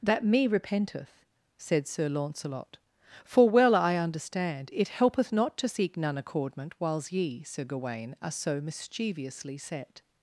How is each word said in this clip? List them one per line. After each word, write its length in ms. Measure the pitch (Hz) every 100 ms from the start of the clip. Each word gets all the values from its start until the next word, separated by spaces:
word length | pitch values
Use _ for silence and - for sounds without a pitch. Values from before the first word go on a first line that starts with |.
That 220 | 208 214
me 220 | 214 240 262
repenteth, 760 | 208 - 202 202 - 135 _ _ _ _ _
said 300 | - 156 139
Sir 220 | - 151
Launcelot; 720 | 143 143 - 147 131 - - _ _ _ -
for 260 | - - 233
well 260 | 226 254
I 200 | 196 175 175
understand 720 | 170 160 - 185 180 143 135
it 140 | - -
helpeth 440 | - 254 - 240
not 260 | 214 247 -
to 120 | 254
seek 300 | - 185 -
none 200 | 156 139
accordment 560 | - 160 139 - 147 -
whiles 320 | 165 156 143
ye, 320 | 185 170 120
Sir 220 | - -
Gawaine, 500 | 131 139 127 113 113 -
are 100 | 165
so 300 | - - 143
mischievously 960 | 151 - - - 226 160 135 - 139 139
set. 440 | - 151 127 - _ _